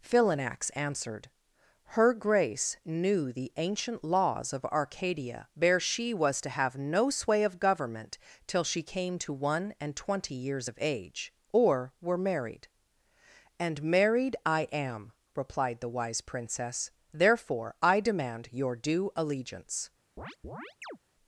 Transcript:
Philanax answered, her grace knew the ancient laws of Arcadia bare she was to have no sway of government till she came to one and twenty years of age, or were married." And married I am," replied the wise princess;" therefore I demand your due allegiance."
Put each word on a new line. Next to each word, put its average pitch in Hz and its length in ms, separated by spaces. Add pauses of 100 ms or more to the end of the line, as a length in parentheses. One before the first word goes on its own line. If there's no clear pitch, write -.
Philanax 156 720
answered, 139 540 (640)
her 233 180
grace 202 720
knew 165 480
the 127 240
ancient 208 440
laws 165 520
of 131 100
Arcadia 143 960
bare 175 220
she 233 340
was 156 260
to 147 100
have 131 280
no 165 320
sway 214 340
of 185 160
government 127 580 (300)
till 175 160
she - 180
came 180 380
to - 140
one 151 440
and 147 160
twenty 190 400
years 131 360
of 123 120
age, 123 540 (180)
or 143 480
were 175 200
married." 170 480 (920)
And 160 220
married 214 640
I 160 260
am," 120 420 (220)
replied 127 460
the 120 80
wise 117 320
princess;" 120 680 (220)
therefore 151 680
I 190 200
demand 135 500
your 123 240
due 160 420
allegiance." 139 720 (1400)